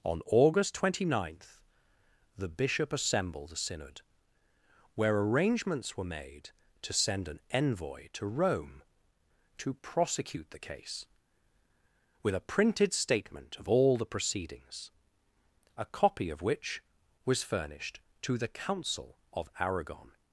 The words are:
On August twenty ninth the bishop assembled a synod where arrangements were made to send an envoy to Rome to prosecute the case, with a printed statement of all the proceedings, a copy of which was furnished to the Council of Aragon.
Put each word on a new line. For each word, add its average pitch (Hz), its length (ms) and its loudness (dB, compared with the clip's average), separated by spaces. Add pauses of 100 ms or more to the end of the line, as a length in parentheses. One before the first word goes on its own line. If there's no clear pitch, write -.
On 87 220 -2
August 160 480 6
twenty 175 480 0
ninth 82 400 -10 (720)
the 95 140 -4
bishop 131 420 -2
assembled 90 600 0
a 80 40 -14
synod 73 460 -8 (960)
where 107 200 4
arrangements 143 800 2
were 92 140 -4
made 71 400 -10 (320)
to - 100 -8
send 95 360 0
an 76 120 -10 (120)
envoy 87 640 0
to - 120 -6
Rome 104 560 -2 (760)
to 131 160 -4
prosecute - 760 -4
the - 160 -14
case, - 400 -10 (1160)
with 101 100 4
a 92 80 -2
printed 202 520 4
statement - 640 -2
of - 120 -8
all 127 260 8
the 113 120 -4
proceedings, - 840 -6 (880)
a 110 80 -4
copy 127 460 0
of 76 100 -8
which - 400 -2 (420)
was 127 200 0
furnished 73 580 -6 (220)
to 123 160 -2
the 113 100 -2
Council - 720 -6 (140)
of 85 260 -4
Aragon. 90 540 -2 (200)